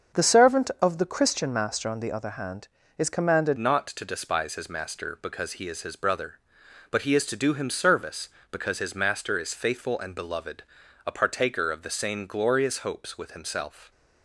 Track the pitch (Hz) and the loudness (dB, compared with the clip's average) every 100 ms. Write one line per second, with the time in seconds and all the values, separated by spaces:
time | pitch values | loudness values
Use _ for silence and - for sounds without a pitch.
0 | _ - 165 233 247 269 254 - 185 165 | _ 2 8 10 10 8 0 2 2 2
1 | 180 - 277 - 143 117 107 - 113 113 | -4 2 2 2 -2 0 -2 -2 -4 -4
2 | 113 110 110 98 95 95 - _ _ - | -4 -4 -6 -8 -8 -8 -14 _ _ -4
3 | 160 - 170 160 151 131 117 143 - - | -2 2 4 4 4 2 2 2 0 -12
4 | 101 90 - 85 78 - 82 82 78 - | -8 -8 -2 -2 -2 -8 -8 -8 -8 -8
5 | 80 80 92 - 87 - 90 82 87 - | -10 -8 -10 -6 -8 -6 -8 -8 -10 -2
6 | 98 87 80 - _ _ - - - 117 | -2 0 -4 -12 _ _ -20 -20 -4 -2
7 | 107 143 - 107 139 147 131 - 185 156 | 2 2 2 0 0 0 -4 2 4 2
8 | 78 - - - _ - - 92 92 92 | 0 -10 -12 -16 _ -6 -4 -4 -6 0
9 | 98 104 - 98 80 - 120 123 131 120 | 0 0 -2 -4 -4 -2 -2 -2 -4 -4
10 | 95 90 85 85 78 71 - - - - | -6 -10 -6 -6 -6 -14 -18 -20 -20 -10
11 | - - 104 - 127 110 82 80 - - | -10 0 0 2 -2 0 -4 -4 -6 -4
12 | 107 104 95 104 110 131 135 - 107 85 | -4 -6 -6 0 2 2 0 -2 -6 -6
13 | - - 85 85 80 87 73 - - _ | -10 -12 -14 -12 -8 -6 -6 -12 -20 _
14 | _ _ | _ _